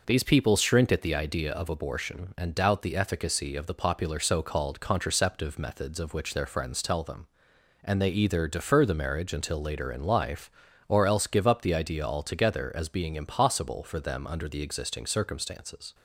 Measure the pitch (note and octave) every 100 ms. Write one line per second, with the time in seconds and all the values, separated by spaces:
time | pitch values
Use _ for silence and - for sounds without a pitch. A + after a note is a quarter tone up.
0 | - B2+ - C#3 A2+ G2+ - A#2+ B2 F#2
1 | E2 D2+ D2+ E2+ D2+ D#2 E2+ D#2 C#2+ A#1+
2 | - - F#2 - F2 D#2+ F#2+ G2+ F2+ F2
3 | G2 F2 D#2+ - D2 C#2+ C#2+ - F2+ E2+
4 | E2+ D#2 - E2 - D#2+ C#2+ C2+ - F#2+
5 | F#2+ - F#2 - D#2 - C2 - C#2 D#2
6 | D#2+ D#2+ - D#2 C#2 - C2 - - F2
7 | D2+ - E2 _ _ _ _ _ - G2
8 | G2 F#2 G#2 F2 D#2+ F2 - C#3+ B2 D#2
9 | C2+ D2 F2+ D#2 - D#2 D2+ D2 C2 B1
10 | D#2 A2+ A#2 E3+ - _ - _ _ G#2
11 | G2 G#2 - G#2+ G#2 A#2+ F#2+ D#2+ D#2 D#2
12 | D2 D2 - D#2+ A2 - C2 - E2 F#2+
13 | D#2+ D#2 D2+ - C3 - - G#1 - D#2+
14 | C#2+ C2+ C#2+ E2 D#2+ C#2+ D2 - - -
15 | - A2 G2+ E2+ - F2+ - - - _